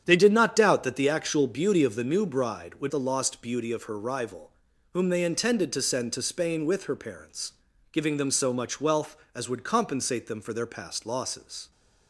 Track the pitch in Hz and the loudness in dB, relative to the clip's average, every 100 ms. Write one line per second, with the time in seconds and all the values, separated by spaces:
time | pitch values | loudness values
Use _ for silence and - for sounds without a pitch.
0 | - 175 202 220 220 220 208 143 131 120 | 6 8 8 8 6 6 6 6 2 0
1 | 139 156 - 151 131 110 196 185 131 107 | 0 0 0 0 0 0 2 4 2 0
2 | 120 185 202 131 120 95 87 - 139 147 | 0 0 0 -2 -2 -4 -12 -8 -4 -2
3 | 131 135 127 - 117 120 113 113 - 104 | -2 -2 -2 -6 -6 -4 -2 -6 -6 -6
4 | 113 135 113 87 - _ _ _ _ 175 | -4 -4 -6 -8 -18 _ _ _ _ -2
5 | 185 175 170 160 226 233 151 135 - 131 | 0 2 0 0 0 2 0 -2 -2 -2
6 | 120 131 117 - 170 165 151 190 - 131 | -4 -6 -6 -4 -2 -2 0 -2 -2 -6
7 | 113 85 76 - - _ _ _ _ 160 | -8 -14 -16 -12 -12 _ _ _ _ -4
8 | 151 147 139 - 131 123 117 - 151 156 | -2 -2 0 0 0 0 -4 -2 0 0
9 | 143 - _ 123 117 123 - 226 214 135 | -2 -14 _ -12 -6 -6 0 0 0 -4
10 | - 120 - 110 110 110 117 - 82 - | -2 -4 -4 -10 -6 -6 -6 -8 -10 -10
11 | 107 127 113 - - - - _ _ _ | -6 -6 -6 -10 -14 -18 -18 _ _ _